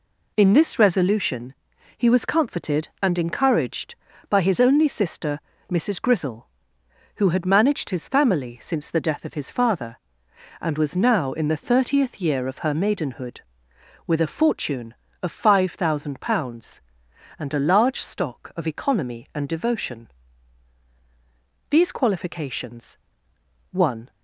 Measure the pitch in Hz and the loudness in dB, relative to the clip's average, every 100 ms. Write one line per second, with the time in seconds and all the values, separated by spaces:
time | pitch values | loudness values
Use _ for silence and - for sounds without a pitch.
0 | _ _ _ - 196 220 320 - 196 185 | _ _ _ 2 6 6 4 4 2 4
1 | 180 208 - 120 123 - _ _ _ _ | 0 0 -2 -6 -8 -14 _ _ _ _
2 | 240 240 - 330 269 170 - 147 156 _ | 4 4 2 0 0 -4 -2 -2 -2 _
3 | 190 175 170 - 269 208 123 - - - | 0 0 -2 0 2 2 0 -6 -12 -18
4 | _ - _ 202 180 180 247 285 311 - | _ -20 _ 0 2 4 4 4 2 0
5 | 190 - 151 147 _ _ _ 175 - 190 | -4 -2 -4 -4 _ _ _ -2 -2 -4
6 | 247 226 135 110 _ _ _ _ _ _ | 0 0 0 -8 _ _ _ _ _ _
7 | _ - 196 180 180 196 240 277 - 170 | _ 0 0 2 2 4 4 0 -4 -6
8 | - 269 277 165 123 120 - 160 - 160 | -2 2 2 0 -2 -12 -6 -6 -2 -2
9 | 160 147 151 156 - - 247 180 117 117 | -2 -4 -6 -8 -6 0 0 0 -6 -12
10 | _ _ _ _ - - 165 147 151 180 | _ _ _ _ -20 -6 -4 0 0 2
11 | 240 214 135 - 151 156 - 247 254 277 | 2 2 0 -2 -2 -2 0 0 2 0
12 | 269 - 175 135 131 - 156 147 202 214 | 0 -2 -2 0 -4 -4 -2 0 -2 -2
13 | 147 - 123 - _ _ _ _ - - | -4 -6 -10 -12 _ _ _ _ -20 -16
14 | - 160 160 - 311 - - 131 117 - | -2 0 0 2 2 2 -4 -6 -8 -16
15 | _ _ 170 - 220 196 185 - 170 151 | _ _ -8 2 4 4 2 -2 -2 -2
16 | 147 131 - 208 127 117 - - _ _ | -4 -8 -2 -2 -2 -10 -16 -20 _ _
17 | _ _ - - 147 147 143 190 247 - | _ _ -20 -10 -4 0 4 4 4 -2
18 | - - 147 - - - 160 - - 240 | -10 -6 -6 -6 -12 -6 -6 -4 -2 -2
19 | 127 117 - 151 143 165 233 233 - 110 | -2 -8 -8 -6 -4 -2 -2 -2 -6 -10
20 | 117 _ _ _ _ _ _ _ _ _ | -14 _ _ _ _ _ _ _ _ _
21 | _ _ _ _ _ _ _ 302 349 - | _ _ _ _ _ _ _ 2 2 0
22 | 240 190 175 - 143 - 120 117 - - | 0 0 -4 -6 -6 -6 -10 -12 -16 -20
23 | _ _ _ _ _ _ _ 180 156 113 | _ _ _ _ _ _ _ 0 0 0
24 | 120 _ | -12 _